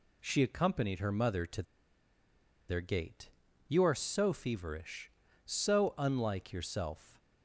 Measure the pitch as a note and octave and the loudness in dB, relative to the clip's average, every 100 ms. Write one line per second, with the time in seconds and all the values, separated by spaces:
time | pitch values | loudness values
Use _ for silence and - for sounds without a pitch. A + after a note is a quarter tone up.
0 | _ _ - D3+ B2+ - F3+ F#3 G#2+ F2+ | _ _ -2 2 2 2 0 2 -2 0
1 | G2+ G2+ A#2+ F#2+ F2 - F2 _ _ _ | 0 2 2 2 -2 -4 -8 _ _ _
2 | _ _ _ _ _ _ - F2 F2+ F#2+ | _ _ _ _ _ _ -4 -4 0 -2
3 | D#2+ - - _ _ _ _ D#3 F3+ C3 | -2 -12 -20 _ _ _ _ 4 4 4
4 | - - G3+ - B2+ A2 E2+ D#2 D#2+ - | -2 0 0 0 -4 -4 -4 -8 -10 -14
5 | - _ _ _ - - - G#3 G3 - | -16 _ _ _ -8 -4 2 4 4 2
6 | C#3 C3 A2+ F#2+ - F2+ E2 G#2 D#2+ D#2 | 0 2 0 -2 -4 -8 -4 -4 -4 -6
7 | - - _ _ | -16 -20 _ _